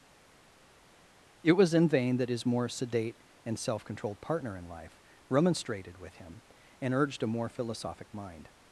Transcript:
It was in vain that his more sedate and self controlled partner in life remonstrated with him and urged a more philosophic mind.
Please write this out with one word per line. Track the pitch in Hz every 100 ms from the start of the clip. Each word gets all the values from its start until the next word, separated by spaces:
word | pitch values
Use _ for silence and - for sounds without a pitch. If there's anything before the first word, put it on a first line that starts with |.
| - - - - - - - - - - - - - -
It | 160
was | 180 180
in | 165 165
vain | 143 123 123
that | 120
his | 120 123
more | 120 120
sedate | - 120 117 113 - - - 117
and | 110
self | - 107
controlled | - 104 110 104
partner | - 165 127 95
in | 87
life | 85 78 - - - -
remonstrated | 131 180 156 - 104 92 92
with | 90 -
him | 85 82 - - - -
and | 131
urged | 127 143 131
a | 113
more | 113 117
philosophic | - 117 110 87 82 -
mind. | 104 101 80 71 - -